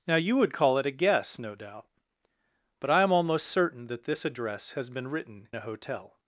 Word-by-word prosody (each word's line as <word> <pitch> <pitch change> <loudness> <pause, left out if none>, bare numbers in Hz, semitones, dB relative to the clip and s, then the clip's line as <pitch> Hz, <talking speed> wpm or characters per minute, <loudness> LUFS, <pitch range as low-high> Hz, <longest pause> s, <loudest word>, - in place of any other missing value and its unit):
Now, 165 - +4
you 175 +9 +2
would 265 - +3
call 135 -4 +4
it 135 +1 0
a - - 0
guess, 180 +9 +2
no 110 -4 -10
doubt, 105 0 -16 0.9
but - - -6
I 190 - +7
am 195 - +3
almost 165 -3 +3
certain 165 -10 +1
that 120 -1 -9
this 150 +2 -2
address 115 -8 -5
has 135 -4 -6
been 130 0 -8
written 115 -8 -9
a 115 - -7
hotel." 110 0 -9
135 Hz, 210 wpm, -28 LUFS, 115-165 Hz, 0.9 s, I